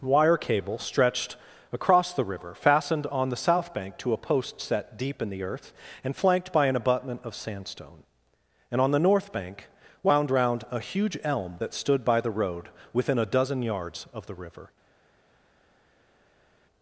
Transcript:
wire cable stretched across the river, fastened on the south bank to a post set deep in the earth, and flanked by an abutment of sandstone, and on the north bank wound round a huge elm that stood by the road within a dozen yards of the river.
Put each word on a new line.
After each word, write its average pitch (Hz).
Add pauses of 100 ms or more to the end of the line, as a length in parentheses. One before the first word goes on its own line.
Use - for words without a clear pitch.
wire 151
cable 104
stretched - (360)
across 180
the 127
river, 87
fastened 147
on 131
the 123
south -
bank 98
to 120
a 107
post -
set 107
deep 135
in 110
the 95
earth, 98 (300)
and 135
flanked 180
by 147
an 131
abutment 123
of 117
sandstone, 85 (680)
and 123
on 135
the 147
north 190
bank 98 (340)
wound 143
round 123
a 120
huge 202
elm 95
that -
stood 135
by 117
the 113
road 92 (240)
within 127
a 113
dozen 131
yards 95
of 113
the 98
river. 87 (2000)